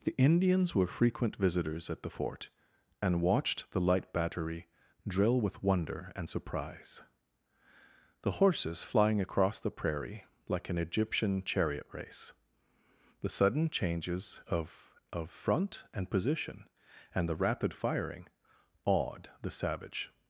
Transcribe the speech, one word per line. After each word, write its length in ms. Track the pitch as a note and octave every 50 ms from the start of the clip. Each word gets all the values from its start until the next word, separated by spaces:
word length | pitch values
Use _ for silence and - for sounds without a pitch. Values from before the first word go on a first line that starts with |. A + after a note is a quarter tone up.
| _
The 120 | - -
Indians 560 | - B2+ D3 E3 F3 F#3 F#3 F#3 F#3+ F#3 F3 -
were 140 | G2 F#2
frequent 480 | F2 - - A#2 A#2+ - - A#2+ A2+ -
visitors 520 | - G2 F2+ E2 F2+ D#2+ D#2+ D#2 E2 -
at 140 | - E2 -
the 80 | -
fort 400 | - - - C#2+ A#1+ - - - - _ _ _ _ _ _ _ _ _ _
and 200 | - F#2 F2 E2+
watched 500 | E2+ F2+ G2+ C3+ - - - - - _
the 100 | - G2
Light 320 | F2+ F2+ F#2 F2+ - _ -
Battery 540 | F2 E2 E2+ - F2 E2 E2 E2 E2+ - _ _ _ _ _ _ _ _
drill 360 | G2+ F2 F#2 G2+ A2+ B2 B2+
with 200 | G#2+ F#2+ - -
wonder 520 | - G2 F#2+ F2+ E2 D2 D2 D#2+ F2+ F2+ -
and 140 | G2+ F2
surprise. 760 | - - F2 - - - D#2 C#2+ D2+ E2 - - - - - - _ _ _ _ _ _ _ _ _ _ _ _ _ - - - - _ _ _ _ _ _
The 120 | - G2+ F#2
horses 500 | - G3 G3 E3+ - - E2+ E2+ - -
flying 360 | - - A2+ G#2+ G#2+ A2 G#2
across 400 | F#2+ - - G2+ F#2+ G2 G2+ -
the 120 | - G#2
prairie 540 | - - - E2 D2+ D2 B1 A#1+ G#2 G#2+ - _ _ _ _
like 220 | - F#2+ E2+ - -
an 80 | F2+
Egyptian 640 | E2+ E2+ E2 - G#2+ A2 - - - A2+ G2+ G2 F#2+ F#2+
chariot 440 | - - G2 E2+ D2+ C#2+ - - _
race, 420 | - D#2 D#2+ - - - - - - _ _ _ _ _ _ _ _ _ _ _ _ _ _ _ _ _
the 80 | - G2
sudden 420 | - - G2 G2 A2+ D3 E3 D#3
changes 720 | - - G#2+ E2+ E2+ E2 - F2+ F2 F#2 G2 - - - - -
of 440 | F2 E2+ D#2+ D#2+ - - - _ _ - _ _ -
of 160 | F2 E2 E2
front 540 | - - - - G#2 C#3+ G3 G3 - - - _ -
and 160 | G2 F#2+ -
position, 580 | - G2 F2+ B2 D#3+ - - - - G2 - _ _ _ _ _ - - - _ -
and 160 | F#2 F2 E2
the 60 | D#2+
rapid 360 | E2+ F#2+ G#2 A#2+ - - F#2
firing, 560 | - - - A#2 D#3+ C3+ E2+ D2+ - F2+ F2 - _ _ _ _ _ _ _ _ _ _ _
awed 440 | G2+ G2 F2 C2+ B1+ - D#2+ - - - _
the 120 | - F2+
savage. 580 | - - - E2 D#2 D#2 - - - - - - _ _ _